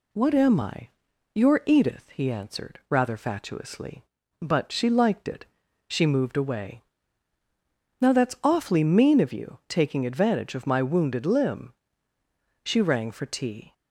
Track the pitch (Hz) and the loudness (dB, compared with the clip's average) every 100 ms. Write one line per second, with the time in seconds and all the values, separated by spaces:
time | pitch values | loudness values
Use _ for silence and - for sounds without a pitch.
0 | _ 202 269 277 269 185 104 - 120 _ | _ -2 0 4 4 2 0 -10 -18 _
1 | _ _ _ 214 254 294 - 302 160 - | _ _ _ 2 4 4 4 4 4 -2
2 | _ - 131 110 98 - - - _ 139 | _ -4 -4 -4 -8 -12 -14 -18 _ 0
3 | 123 110 - 101 - - - - - - | 0 -4 -6 -8 -10 -12 -12 -12 -12 -14
4 | _ _ _ _ 156 147 - - 233 233 | _ _ _ _ -2 -2 -2 -2 0 4
5 | 233 190 - - - _ _ _ _ - | 2 0 -8 -12 -18 _ _ _ _ 0
6 | 160 135 127 143 139 117 98 120 _ _ | 2 2 0 -2 -4 -6 -8 -16 _ _
7 | _ _ _ _ _ _ _ _ _ _ | _ _ _ _ _ _ _ _ _ _
8 | 254 254 247 - 277 339 - 165 156 185 | 2 4 0 -2 0 0 0 0 4 4
9 | 277 294 147 107 - - _ - 151 143 | 6 4 2 -4 -12 -18 _ -2 -2 -2
10 | 123 131 214 156 101 131 139 131 131 175 | -4 0 0 0 -4 -8 -2 -2 0 0
11 | 151 123 143 254 233 104 - _ _ _ | 0 -2 -2 0 0 -4 -14 _ _ _
12 | _ _ _ _ _ _ - 233 185 123 | _ _ _ _ _ _ -4 -2 0 -2
13 | 113 - 139 - 123 107 - _ _ | -4 -10 -10 -8 -8 -10 -20 _ _